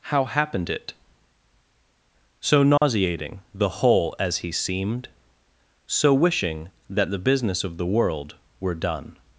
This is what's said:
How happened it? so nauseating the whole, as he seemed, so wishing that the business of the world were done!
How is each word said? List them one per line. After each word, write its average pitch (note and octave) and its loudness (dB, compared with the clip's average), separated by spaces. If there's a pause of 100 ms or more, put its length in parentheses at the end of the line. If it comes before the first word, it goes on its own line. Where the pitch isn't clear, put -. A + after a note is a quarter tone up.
How C#3 0
happened A2+ -2
it? - -8 (1400)
so C#3+ 4
nauseating F#2+ 2 (120)
the G2 -2
whole, G2+ 4
as F2+ -2
he F2 -6
seemed, F#2+ -4 (760)
so - 2
wishing F#2 0 (200)
that G2 0
the F#2+ -2
business A#2 0
of E2+ -6
the F2 -2
world E2 -2 (240)
were F#2 -2
done! E2 -6 (200)